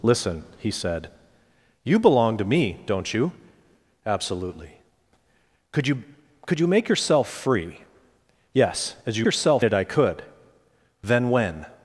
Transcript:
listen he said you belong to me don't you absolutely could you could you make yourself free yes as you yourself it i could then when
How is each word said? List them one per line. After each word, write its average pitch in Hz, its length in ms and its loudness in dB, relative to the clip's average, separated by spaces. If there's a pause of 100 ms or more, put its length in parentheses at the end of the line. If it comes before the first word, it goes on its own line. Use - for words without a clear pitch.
listen 101 400 2 (140)
he 113 140 -4
said 85 380 -6 (720)
you 180 160 2
belong 120 380 4
to 104 80 -2
me 113 400 0
don't 95 280 -4
you 131 180 0 (720)
absolutely 90 640 -6 (1000)
could 139 160 -2
you 131 160 -2 (420)
could 170 140 -2
you 170 80 2
make 208 220 2
yourself 151 400 2
free 90 500 -2 (720)
yes - 420 0 (100)
as 110 120 -4
you 117 80 0
yourself 151 400 2
it 107 80 4
i 98 120 2
could 104 380 0 (800)
then 120 280 2
when 92 360 0 (180)